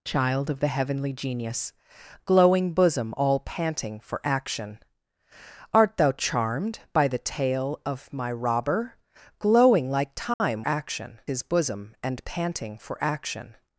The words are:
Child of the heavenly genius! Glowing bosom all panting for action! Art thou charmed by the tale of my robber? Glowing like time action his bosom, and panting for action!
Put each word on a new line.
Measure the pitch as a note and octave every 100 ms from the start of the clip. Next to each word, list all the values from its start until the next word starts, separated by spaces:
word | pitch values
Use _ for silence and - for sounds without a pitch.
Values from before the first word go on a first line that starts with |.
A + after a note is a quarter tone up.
Child | - D3 B2+ C3 C#3+
of | C3+
the | C#3+
heavenly | C3 C3+ C#3 C#3
genius! | B2+ C3+ B2 A2+ A2+ - _ _ - - -
Glowing | - F#3 F3+ F#3 F#3
bosom | E3 F3+ C#3 A2+ -
all | C#3 C#3
panting | - - E3 D#3 G#2+ G#2+
for | - -
action! | - C3+ - - G#2+ G#2+ _ _ _ _ _ - - - -
Art | A3 G#3+ -
thou | D3
charmed | - - C3 A2+ B2 G#3 A3 -
by | D#3+ C#3+
the | B2
tale | - - C3+ C3 C3+ D3
of | D3 C3 -
my | C#3 B2
robber? | A#2+ A#2+ A#2 A#2+ F#3 A#3+ _ _ - - _
Glowing | G#3 A#3 B3+ G3 C3
like | C#3 C#3+
time | - - A#3+ F3+ A2 B2
action | D3+ - - G#2+ A2+
his | - B2+
bosom, | - F3 D3 G2+ G2+ _
and | C3 B2+
panting | - - E3+ E3+ A2 G#2+
for | - -
action! | D3+ - - G#2+ B2 G#2+ _